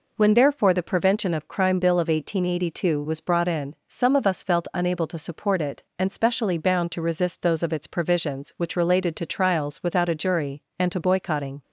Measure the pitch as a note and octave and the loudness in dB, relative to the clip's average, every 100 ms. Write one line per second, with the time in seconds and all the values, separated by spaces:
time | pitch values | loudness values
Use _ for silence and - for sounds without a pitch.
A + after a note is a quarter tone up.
0 | _ - G#3+ G#3+ C#4 - G3 F3 - F3+ | _ 2 4 6 4 4 2 2 0 0
1 | F#3+ G#3 F#3 D#3+ _ - F#3 F#3 F3+ F3+ | 2 2 0 -2 _ -2 0 2 2 2
2 | D#3+ D#3+ - G3 F3+ F3 F3 - F#3 D3 | 2 0 0 -2 0 0 -2 0 0 0
3 | D3 D#3+ - F3 F3 D#3+ C#3 - _ - | -2 -4 0 0 0 -2 -4 -10 _ -2
4 | B3+ C#4 G#3 F#3 - E3+ - F3+ F3+ F3+ | 2 4 2 -2 0 0 0 -2 -2 0
5 | D#3+ D#3+ - - G#3 F#3+ D3 - _ - | -4 -4 -8 -6 -2 0 -2 -6 _ -4
6 | F#3+ - A3+ - G#3 E3+ F#3 F#3 E3+ - | -4 0 0 0 -2 0 0 0 -2 -2
7 | E3 D#3+ F3+ - F3 E3 E3 D#3 - - | -4 0 -2 0 0 0 -2 -4 -4 -4
8 | D#3+ F3 D#3 C3+ C#3+ _ E3+ F3+ E3+ F#3 | 0 0 0 -4 -10 _ -4 0 2 2
9 | F3 D#3 E3+ - F#3 E3+ D3 - F3 F3+ | 0 -4 -8 -2 0 0 -2 -4 -2 0
10 | E3+ D#3+ F#3+ F3 C#3+ C#3 _ - F3+ F3+ | 0 0 0 0 -2 -8 _ -2 -2 0
11 | F3+ F#3 - D3+ C#3 C#3 _ | 0 0 0 -4 -4 -10 _